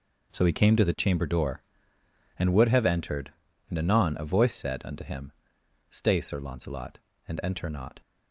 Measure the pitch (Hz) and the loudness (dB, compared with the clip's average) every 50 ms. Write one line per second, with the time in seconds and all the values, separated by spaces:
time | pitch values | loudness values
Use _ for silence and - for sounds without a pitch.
0 | _ _ _ _ _ _ - - 92 87 80 - 110 107 110 107 101 85 82 - | _ _ _ _ _ _ -2 2 2 2 4 4 4 4 6 4 4 2 0 0
1 | - 98 90 80 85 73 87 85 78 69 65 - _ _ _ _ _ _ _ _ | 0 0 0 0 0 0 0 0 0 -2 -4 -8 _ _ _ _ _ _ _ _
2 | _ _ _ _ _ _ _ - 92 90 90 104 104 113 120 127 110 90 87 87 | _ _ _ _ _ _ _ -2 0 2 4 4 4 4 4 2 2 2 0 0
3 | - - 76 71 67 - _ _ _ _ _ _ _ _ 87 80 80 87 104 113 | -2 -4 -6 -6 -6 -10 _ _ _ _ _ _ _ _ -4 0 2 4 4 4
4 | 98 80 73 - 78 78 90 101 120 120 - - - 67 65 - - 73 73 73 | 4 2 0 -4 -4 -2 2 2 2 2 0 -2 -2 -4 -4 -4 -6 -10 -10 -10
5 | 71 71 76 67 69 69 _ _ _ _ _ _ _ _ _ _ _ _ - - | -8 -8 -8 -8 -10 -14 _ _ _ _ _ _ _ _ _ _ _ _ -10 -2
6 | - 113 98 85 73 - - 71 69 67 64 64 - - 69 65 64 64 _ - | 0 2 2 2 0 -4 -6 -6 -6 -8 -10 -10 -10 -8 -8 -8 -8 -10 _ -20
7 | _ _ _ _ _ - 80 - - 92 92 - - 82 76 69 67 65 - - | _ _ _ _ _ -8 -6 -4 -4 -4 -4 -4 -6 -6 -6 -8 -10 -12 -14 -18
8 | _ _ _ _ _ _ | _ _ _ _ _ _